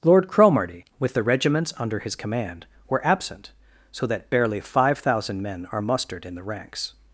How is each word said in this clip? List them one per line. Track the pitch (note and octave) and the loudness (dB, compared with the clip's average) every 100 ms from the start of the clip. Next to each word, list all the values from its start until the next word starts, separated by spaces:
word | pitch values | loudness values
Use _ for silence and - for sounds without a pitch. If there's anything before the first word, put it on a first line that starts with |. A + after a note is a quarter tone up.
Lord | D#3+ F#3 F#3 | 8 6 6
Cromarty, | - G#3+ B2+ F2+ F2 _ _ | 6 6 6 -2 -10 _ _
with | C3 | -2
the | B2 | 0
regiments | A2 C3 D3+ D3+ E3 - | 0 2 2 0 -4 -6
under | A#2 G#2+ | -6 -4
his | G#2+ | -6
command, | - G#2 A#2+ G2 E2+ - - - | -8 -6 -4 -6 -12 -20 -20 -4
were | C3 | -2
absent, | D#3 F#3 - G2 - _ _ _ _ | 2 0 -2 -14 -20 _ _ _ _
so | - A#2+ | -6 -4
that | G#2 - | -4 0
barely | B2 A#2 G#2 | 2 2 -2
five | - C3+ C3 C#3+ | -2 2 2 2
thousand | C#3+ A2+ - G2 | 0 0 -2 -6
men | G2+ F2+ F2+ | -6 -8 -8
are | A2 | -6
mustered | G#2+ B2+ - F2+ | -2 -2 -4 -10
in | F2+ | -10
the | F2 | -12
ranks. | F#2+ G#2 - - - _ _ | -10 -10 -12 -12 -12 _ _